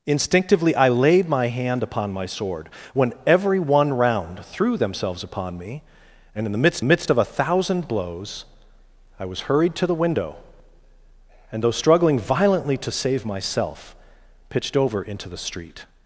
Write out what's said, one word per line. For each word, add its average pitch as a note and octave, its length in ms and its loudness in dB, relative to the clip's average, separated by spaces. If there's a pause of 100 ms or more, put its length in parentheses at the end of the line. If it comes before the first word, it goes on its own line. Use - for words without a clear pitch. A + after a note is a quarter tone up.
Instinctively E3+ 640 2
I C3 160 4
laid D#3 400 4
my B2+ 180 0
hand B2 360 -2
upon G#2 280 -4
my F#2+ 140 -6
sword, F2+ 440 -8 (240)
when B2+ 200 2 (140)
every F#3+ 320 4
one C#3+ 340 2
round G2+ 500 0
threw A#3+ 320 -2
themselves F#2+ 480 -4
upon F2+ 340 -8
me, G#2 260 -12 (520)
and A2 100 -4
in G#2 60 -4
the G#2 60 -2
midst C3+ 280 2
midst D3+ 280 2
of C3+ 80 4
a G#2+ 60 4
thousand F3 640 0
blows, F#2 580 -6 (760)
I G2 40 -6
was F#2 180 -8
hurried E3 340 0
to F3+ 100 -2
the F3 80 0
window, D#3 420 -2 (1160)
and A2+ 100 -4
though A#2 80 4
struggling D#3 480 4
violently D3 600 2
to - 120 -6
save B2+ 340 -2
myself, G2 680 -6 (560)
pitched - 260 -4
over A2+ 260 0
into G2 260 -10
the F2 100 -12
street. - 480 -12 (200)